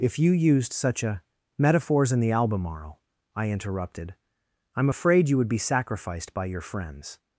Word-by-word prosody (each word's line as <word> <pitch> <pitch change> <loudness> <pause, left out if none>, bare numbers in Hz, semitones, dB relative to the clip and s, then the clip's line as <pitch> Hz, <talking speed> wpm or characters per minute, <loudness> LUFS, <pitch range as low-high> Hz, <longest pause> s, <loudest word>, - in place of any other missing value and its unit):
"If 125 +2 0
you 165 +4 +4
used 150 -8 +3
such 125 -5 -1
a 105 -5 -4 0.4
metaphors 145 -2 +3
in 125 -2 +2
the 115 -1 +1
Albemarle," 90 -9 -3 0.4
I 110 0 -3
interrupted, 95 -3 -7 0.6
"I'm 130 +3 +2
afraid 175 +4 +4
you 140 - +3
would 125 -4 +1
be 115 - 0
sacrificed 110 -8 -3
by 95 -2 -5
your 90 -2 -7
friends." 80 -6 -11
115 Hz, 160 wpm, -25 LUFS, 95-140 Hz, 0.6 s, you